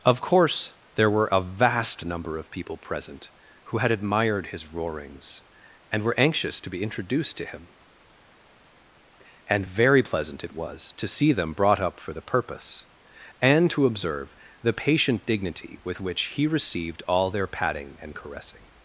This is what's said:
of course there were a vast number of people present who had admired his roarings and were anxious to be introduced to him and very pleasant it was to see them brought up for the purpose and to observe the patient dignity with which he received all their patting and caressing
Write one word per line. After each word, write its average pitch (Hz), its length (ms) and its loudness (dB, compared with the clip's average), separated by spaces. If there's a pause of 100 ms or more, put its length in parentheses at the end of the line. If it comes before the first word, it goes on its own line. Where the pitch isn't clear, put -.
of 123 160 6
course - 540 4 (220)
there 110 160 6
were 107 160 4
a 95 140 4
vast 113 640 0
number 82 300 -4
of 78 140 -8
people 82 280 -8
present 73 520 -10 (360)
who - 120 -6
had 113 140 2
admired 104 560 0
his 78 260 -12
roarings 78 680 -6 (480)
and 107 120 -2
were 117 160 0
anxious 131 400 2
to - 100 -10
be 90 140 -4
introduced 110 540 -4
to - 80 -6
him 82 240 -14 (1800)
and 98 200 0
very 120 380 4
pleasant 76 440 -2
it - 100 -10
was 73 380 -8
to - 160 -4
see 147 240 4
them 82 220 0
brought 98 260 4
up 90 200 -2
for - 140 -10
the 78 100 -10
purpose - 600 -4 (560)
and 151 300 6
to 143 160 2
observe 78 500 -2 (260)
the 117 120 2
patient 143 520 0
dignity 95 560 -4
with 90 200 -6
which 90 220 -4 (120)
he 147 100 0
received 90 640 -2
all 92 220 4
their 98 180 -2
patting 73 540 -4
and 76 120 -12
caressing - 520 -12 (180)